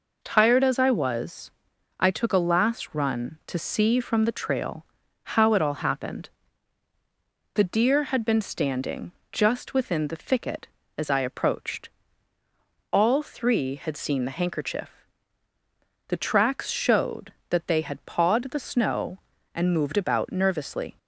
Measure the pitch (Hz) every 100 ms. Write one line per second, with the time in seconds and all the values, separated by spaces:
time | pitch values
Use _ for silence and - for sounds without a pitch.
0 | _ _ - - 226 247 262 254 262 208
1 | 127 120 165 - - _ _ _ _ -
2 | 190 - 233 190 170 170 220 233 - 151
3 | 143 123 120 156 - 170 - - 220 247
4 | - 226 220 - - 131 - - _ _
5 | _ _ - - 220 214 147 143 147 135
6 | - - - _ _ _ _ _ _ _
7 | _ _ _ _ _ - 190 220 240 285
8 | 277 262 226 220 - - 139 131 131 67
9 | 175 _ _ - 214 240 - 262 254 156
10 | 151 160 - 170 - 90 - _ _ -
11 | 156 135 127 - 156 - - - - _
12 | _ _ _ _ _ _ _ _ _ 196
13 | 220 277 294 - 240 214 131 139 - 151
14 | - 139 127 143 175 160 - - - _
15 | _ _ _ _ _ _ _ _ _ _
16 | _ 170 - 208 226 269 - - - 208
17 | 65 - - _ _ 175 - 160 151 143
18 | - - 170 226 254 285 - - 170 113
19 | 98 185 _ _ _ - 175 170 143 208
20 | 180 117 - 185 190 175 - - 80 _